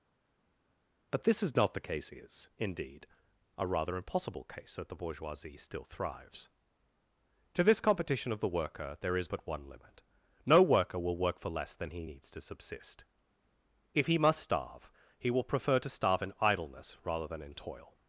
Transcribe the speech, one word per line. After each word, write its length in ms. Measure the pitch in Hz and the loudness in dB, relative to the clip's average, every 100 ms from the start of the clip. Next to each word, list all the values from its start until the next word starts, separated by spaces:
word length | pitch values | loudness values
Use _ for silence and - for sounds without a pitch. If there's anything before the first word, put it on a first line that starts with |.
| _ _ _ _ _ _ _ _ _ _ _ | _ _ _ _ _ _ _ _ _ _ _
But 140 | 143 | 0
this 180 | - 220 | 2 2
is 140 | 180 123 | 2 2
not 180 | 104 | 2
the 60 | - | 0
case 320 | - 78 - | -6 -6 -6
is, 360 | 67 - - - _ | -14 -14 -14 -14 _
indeed, 500 | 101 85 85 71 - _ _ _ _ - | -4 -4 -8 -10 -20 _ _ _ _ -6
a 80 | 95 | 0
rather 300 | 87 80 90 | 0 0 -4
impossible 480 | - 185 - 78 | -4 -4 -4 -10
case 320 | - - - - | -12 -14 -10 -10
that 120 | 82 | -10
the 60 | |
bourgeoisie 640 | 80 85 78 80 73 80 69 | -6 -6 -6 -8 -8 -12 -12
still 280 | - 76 | -8 -10
thrives. 640 | - - 90 64 62 - - _ _ _ _ _ _ _ _ _ _ | -10 -6 -6 -6 -16 -16 -16 _ _ _ _ _ _ _ _ _ _
To 80 | - | 4
this 180 | 185 220 | 4 6
competition 500 | - 185 - 131 127 | 4 2 2 0 0
of 100 | 107 | 0
the 80 | 101 | 2
worker 480 | 85 76 - 71 76 | 0 -2 -6 -10 -4
there 160 | 92 92 | 0 0
is 100 | |
but 220 | 87 - - | 0 -6 -6
one 200 | 76 69 | -8 -8
limit; 360 | 64 - - _ _ _ _ | -18 -20 -20 _ _ _ _
no 160 | - 160 | 6 8
worker 380 | 180 113 90 90 | 8 6 4 -2
will 180 | 87 87 | -2 2
work 220 | 90 - | 0 0
for 100 | - | -4
less 260 | 80 71 | -4 -6
than 160 | - 82 | -8 -8
he 140 | 85 | -6
needs 260 | 80 69 - | -10 -12 -14
to 100 | - | -12
subsist. 640 | - - - - - - - _ _ _ _ _ _ _ _ | -10 -10 -10 -12 -12 -18 -20 _ _ _ _ _ _ _ _
If 140 | 151 139 | 0 2
he 100 | 165 | 6
must 260 | 151 156 | 6 4
starve, 500 | - 80 62 - - _ _ _ | 0 -2 -2 -14 -20 _ _ _
he 120 | 123 | 0
will 120 | 127 | 2
prefer 360 | - 135 - 131 | 2 0 4 2
to 100 | 131 | 2
starve 340 | - 95 92 | -2 2 2
in 100 | 98 - | 0 2
idleness 560 | 107 95 78 65 - - | 4 4 0 -8 -14 -8
rather 240 | 90 82 78 | -2 -2 -2
than 140 | 80 | -6
in 120 | 73 | -8
toil. 420 | 71 - 62 57 _ | -10 -10 -10 -16 _